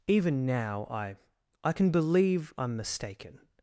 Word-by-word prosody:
"Even 175 -10 +3
now 110 -5 -2
I 105 -3 -6 0.5
I 160 - +2
can 190 0 +3
believe 175 0 +3
I'm 125 -3 -3
mistaken." 105 -2 -7
140 Hz, 130 wpm, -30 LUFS, 110-175 Hz, 0.5 s, Even